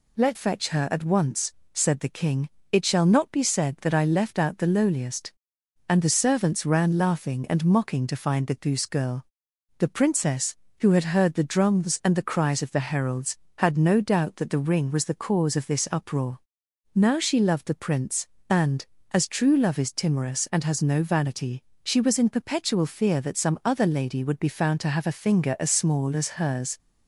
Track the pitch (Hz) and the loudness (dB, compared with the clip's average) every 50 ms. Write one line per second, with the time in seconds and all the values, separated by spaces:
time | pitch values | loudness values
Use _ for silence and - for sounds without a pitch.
0 | _ _ _ 220 240 277 247 - - 202 175 - - - 156 151 139 - - 160 | _ _ _ 0 0 0 0 -2 -4 -4 -4 -4 -4 -4 -2 -2 0 0 -2 -4
1 | 160 160 185 202 160 131 117 - - - _ - - _ _ - - 165 147 139 | 0 0 0 2 0 0 -2 -4 -6 -8 _ -14 -20 _ _ -2 0 0 0 0
2 | - 131 _ - 170 156 135 135 139 - _ - - _ - 196 - - - 180 | -4 -8 _ -4 -2 -2 0 -2 -4 -6 _ -20 -6 _ 0 0 2 2 2 4
3 | 170 170 208 277 320 _ - 285 254 - - 196 156 139 143 _ - 165 160 156 | 6 6 6 4 4 _ -2 -2 -2 0 0 0 -2 -2 -4 _ -2 0 2 2
4 | 156 156 160 185 214 - - - 165 147 - - 170 170 180 202 214 202 165 131 | 2 2 2 0 0 -2 -2 -2 -2 -2 -2 -2 0 0 2 2 2 0 0 -2
5 | 123 123 - - - - _ _ _ _ _ _ _ _ _ _ _ - 175 180 | -4 -6 -8 -10 -12 -14 _ _ _ _ _ _ _ _ _ _ _ 2 2 2
6 | 170 156 - - - 247 269 254 202 160 156 - - 147 156 160 170 170 170 170 | 4 2 0 2 2 2 2 2 0 0 -2 -2 0 0 2 2 2 2 2 2
7 | 185 185 175 156 - 143 131 127 131 - - 165 160 170 190 226 214 - - 135 | 2 0 0 -2 -4 -6 -4 -4 -2 -2 -2 0 2 4 2 2 2 0 -4 -4
8 | 127 123 147 - - 147 139 135 135 - 139 _ - 147 139 131 - - - 147 | -2 -2 -4 -4 -2 -2 0 0 -2 -2 -4 _ -2 -4 -2 -2 -4 -4 -4 -2
9 | 131 127 123 131 - _ _ _ _ _ _ _ _ _ _ _ 175 - _ - | -2 -2 -4 -8 -10 _ _ _ _ _ _ _ _ _ _ _ -2 -2 _ 0
10 | 262 311 294 - - 156 131 131 - - - _ - - _ _ - 202 180 180 | 2 2 2 0 -2 -2 -2 -2 -4 -8 -8 _ -20 -20 _ _ 2 4 4 4
11 | 165 165 165 190 190 175 160 - 151 - - 185 196 202 202 185 170 180 - - | 2 2 2 2 2 2 2 0 -2 0 2 2 2 2 2 0 0 -2 -6 -2
12 | - 190 180 180 - - - 180 156 147 143 - 147 135 - 147 131 131 151 143 | 0 0 0 0 -2 -2 -2 0 0 0 0 -2 -4 -2 -2 -4 -2 -2 -2 -2
13 | 135 131 127 127 131 - - - - - _ - - 175 147 156 156 170 196 226 | -2 -2 -4 -4 -6 -8 -10 -10 -16 -20 _ 0 0 2 4 4 4 4 4 2
14 | 214 - 208 175 156 - _ - 151 - - 143 139 156 175 165 143 135 143 156 | 2 2 2 0 0 -2 _ -6 -4 -2 -2 -2 0 0 0 0 0 0 -2 -2
15 | - - 156 _ - - 208 180 165 151 - 151 139 - 151 139 - - - 160 | -2 -4 -6 _ -4 -2 0 0 0 0 0 -2 -2 -2 -4 -4 -2 -4 -4 -6
16 | _ - 147 139 131 127 127 - _ _ _ _ _ _ _ _ _ _ _ 196 | _ -4 -4 -4 -4 -4 -8 -12 _ _ _ _ _ _ _ _ _ _ _ 2
17 | 202 226 269 320 - - - 240 214 190 170 147 - - 151 _ - - 151 131 | 4 4 2 0 0 0 2 2 2 2 2 0 -2 -6 -8 _ -2 -2 -2 -2
18 | 131 - - - - _ - - - - 190 180 160 143 139 135 - _ - - | -2 -4 -6 -8 -8 _ -18 -20 -2 0 2 2 2 0 -2 -4 -6 _ -20 -20
19 | - _ - 185 - - - - 240 269 302 285 247 185 143 147 135 - - - | -14 _ -2 -2 -2 -2 -2 0 2 4 4 4 2 2 0 0 -4 -4 -4 -4
20 | - 165 147 135 131 127 131 - - - - 165 151 156 156 - 160 143 143 151 | -2 0 0 0 -2 -4 -4 -6 -4 -2 -2 -2 0 0 -2 0 0 0 2 0
21 | 165 165 170 156 147 139 - - 139 123 123 131 _ _ - _ _ - - 254 | 0 0 0 0 0 -2 -4 -6 -6 -6 -6 -8 _ _ -20 _ _ 0 0 2
22 | 233 262 - - 240 214 - 240 - - 277 330 - - 233 185 160 151 - - | 2 2 2 2 2 2 0 -2 -4 -4 -6 -4 -2 0 0 0 0 -2 -2 -2
23 | 220 208 170 139 131 143 - - - 165 156 - _ 233 262 247 226 180 151 143 | 0 2 2 0 -2 -4 -6 -2 0 0 -2 0 _ -2 0 2 2 2 2 0
24 | 135 127 - 131 131 139 147 - - 147 - - 165 156 156 156 - 156 139 165 | -2 -2 -2 -2 -2 -2 -2 -2 -2 -4 -2 0 0 0 0 0 -2 -2 -2 -2
25 | 156 175 156 - - 214 208 185 151 135 - - 165 160 - - - 160 151 139 | -2 -4 -6 -2 0 2 2 2 2 0 -2 -2 -2 -2 -2 0 2 0 0 0
26 | 135 135 147 151 151 - - - 170 147 131 127 127 - - - _ _ _ _ | 0 -2 -2 -2 -4 -6 -4 -4 -2 -2 -2 -4 -4 -6 -10 -12 _ _ _ _
27 | _ | _